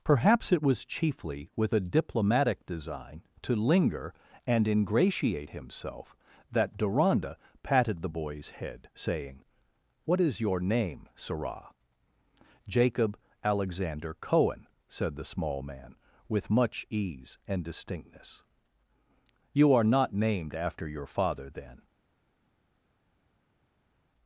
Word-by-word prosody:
Perhaps 175 Hz, -, +5 dB
it 170 Hz, -4 st, +4 dB
was 135 Hz, -6 st, +2 dB
chiefly 80 Hz, -, -4 dB
with 110 Hz, +1 st, +1 dB
a 110 Hz, -, +4 dB
diplomatic 115 Hz, -, +2 dB
design 80 Hz, -2 st, -9 dB, 0.2 s
to 125 Hz, -, +1 dB
linger 155 Hz, -, +2 dB, 0.3 s
and 115 Hz, -3 st, +3 dB
ingratiate 105 Hz, -, +2 dB
himself -, -, -9 dB, 0.4 s
that -, -, +1 dB
Deronda -, -, +2 dB, 0.3 s
patted 120 Hz, -10 st, +3 dB
the 95 Hz, -, -3 dB
boy's 75 Hz, -3 st, -6 dB
head, -, -, -11 dB
saying, 65 Hz, -1 st, -5 dB, 0.6 s
"What 180 Hz, +3 st, +2 dB
is 155 Hz, -10 st, +2 dB
your 95 Hz, -5 st, 0 dB
name, 100 Hz, -2 st, -1 dB
sirrah?" -, -, -7 dB, 1.0 s
"Jacob 120 Hz, -3 st, +2 dB, 0.3 s
Alexander 90 Hz, -6 st, -2 dB
Cohen," 80 Hz, -, +1 dB, 0.2 s
said -, -, -4 dB
the -, -, -8 dB
small 70 Hz, -3 st, -4 dB
man, 65 Hz, -2 st, -13 dB, 0.3 s
with 105 Hz, -1 st, -2 dB
much 120 Hz, 0 st, +2 dB
ease 90 Hz, -, -5 dB
and 95 Hz, -4 st, -3 dB
distinctness. 85 Hz, -, -9 dB, 1.1 s
"You 145 Hz, -1 st, +7 dB
are 115 Hz, -3 st, +6 dB
not 130 Hz, +1 st, +4 dB
named 100 Hz, -7 st, 0 dB
after 80 Hz, -1 st, -4 dB
your 75 Hz, -2 st, -8 dB
father, 70 Hz, 0 st, -2 dB
then?" -, -, -15 dB
105 Hz, 110 wpm, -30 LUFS, 80-120 Hz, 1.1 s, You